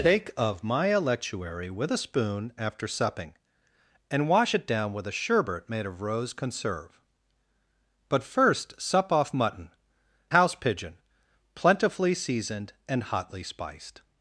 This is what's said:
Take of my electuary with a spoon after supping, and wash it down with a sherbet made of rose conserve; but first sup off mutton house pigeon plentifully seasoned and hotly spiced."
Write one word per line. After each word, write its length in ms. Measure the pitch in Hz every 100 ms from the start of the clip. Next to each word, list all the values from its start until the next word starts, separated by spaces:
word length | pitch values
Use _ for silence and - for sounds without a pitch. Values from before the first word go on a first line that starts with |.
Take 300 | 165 208 -
of 280 | - 113 92
my 240 | 107 127 190
electuary 800 | 208 147 120 - 98 87 85 92
with 220 | 92 160
a 60 | 247
spoon 560 | - 143 107 101 113 -
after 300 | 110 - 110
supping, 480 | - 110 - 80 - _ _ _ _ _ _ _
and 180 | 139 151
wash 280 | 190 240
it 120 | 208
down 280 | - 110 107
with 120 | 101 101
a 40 |
sherbet 580 | - - 226 123 87 -
made 160 | 113
of 160 | 98 92
rose 300 | 104 110 120
conserve; 720 | - 131 - 113 85 71 _ _ _ _ _ _ _ _ _ _ _ _
but 160 | 135
first 560 | - - 262 147 - -
sup 300 | - 185 190
off 220 | 160 139
mutton 380 | 139 110 92 82 _ _ _ _ _ _
house 260 | 175 180
pigeon 420 | - 127 92 85 - _ _ _ _ _
plentifully 600 | - 165 190 220 - 180
seasoned 580 | 175 - 120 101 104 101 _ -
and 140 | 131
hotly 400 | 107 101 - 95
spiced." 580 | 87 - 80 73 - - _ _